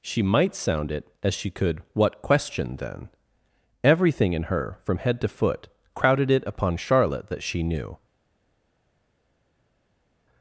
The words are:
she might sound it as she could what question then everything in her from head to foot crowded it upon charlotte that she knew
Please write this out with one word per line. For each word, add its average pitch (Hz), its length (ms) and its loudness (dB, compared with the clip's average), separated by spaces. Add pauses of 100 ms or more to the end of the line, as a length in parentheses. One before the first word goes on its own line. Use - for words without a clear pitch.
she - 220 -2
might 113 320 2
sound 76 360 -2
it 76 160 -6 (140)
as 98 140 0
she - 160 -6
could 82 320 -2 (100)
what 107 300 0
question 71 540 0
then 57 320 -10 (760)
everything 147 500 4
in 82 100 0
her 73 380 -4
from 92 160 -2
head 123 240 -2
to 104 60 -2
foot - 400 -2 (260)
crowded 131 380 2
it 135 160 2
upon 90 300 -2
charlotte 92 500 0
that - 160 -6
she - 180 -4
knew 80 380 -4 (2500)